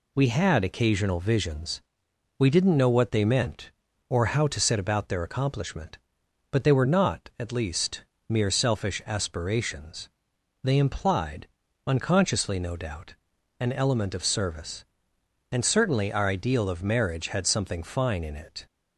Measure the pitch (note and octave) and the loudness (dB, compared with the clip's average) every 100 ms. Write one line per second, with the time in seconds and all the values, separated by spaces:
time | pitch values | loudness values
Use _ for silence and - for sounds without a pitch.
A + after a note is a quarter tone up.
0 | _ - C3+ A#2 F#3+ C3+ F#2+ - A#2 G2+ | _ 2 2 4 4 4 2 0 2 2
1 | G2+ F2 F#2+ A2+ F2 D2+ D#2+ - _ _ | 0 0 0 0 0 -8 -8 -10 _ _
2 | _ _ _ _ C3+ E3 F#3+ D3 B2+ A#2+ | _ _ _ _ 4 6 6 4 4 4
3 | A#2+ A2 G#2 B2+ A2 - - _ _ _ | 2 2 2 2 0 -6 -20 _ _ _
4 | _ B2+ A2 C#3 D3+ - - A2 F#2+ G#2+ | _ 0 2 2 0 0 0 0 0 -2
5 | - F#2 E2+ - C#3 A2 F#2+ E2 D#2+ - | -2 -6 -4 -4 -4 -4 -10 -10 -14 -18
6 | _ _ _ _ _ C#3 D3+ C3+ B2+ F3+ | _ _ _ _ _ 0 4 4 4 2
7 | D#3+ E2 - - A2+ A#2+ G#2 E2 - - | 2 -2 -14 -12 -6 -4 -4 -4 -6 -8
8 | _ _ - A2+ G2+ - B2+ G#2+ G#2 - | _ _ -2 0 2 0 0 0 -2 -6
9 | - G#2 - F2 F2 A#2 - D2 D#2 - | -6 -4 -4 -4 -2 -2 -2 -8 -14 -16
10 | - _ _ _ _ _ B2+ C#3 C#3 - | -18 _ _ _ _ _ 0 2 2 2
11 | G3 D3+ D#2 D2+ - _ _ _ - C3 | 0 0 -2 -10 -16 _ _ _ -2 -2
12 | - F#3 F#3 G#2+ - F#2+ F2 E2+ D#2+ D#2 | 4 2 4 0 -2 -4 -4 -6 -8 -10
13 | - - _ _ _ _ A#2+ A#2 C3+ B2 | -16 -20 _ _ _ _ -4 0 0 0
14 | G2 F#2 - - F#2 D#2+ - - _ _ | -2 -4 -4 -2 -2 -4 -14 -16 _ _
15 | _ _ _ _ _ B2 - G#3+ A3 A#2+ | _ _ _ _ _ -2 2 2 2 0
16 | G2+ G#2+ G2 G2 A#2 B2+ F#2+ F2 G2 A#2 | 0 0 0 0 0 0 0 -2 0 0
17 | G2+ E2 - G2+ - A2+ F#2+ E2+ E2 - | 0 -4 -6 -4 -2 -2 -4 -8 -6 -4
18 | C3 F#2 D#2 D2 - - - _ _ | -2 -2 -6 -10 -14 -18 -20 _ _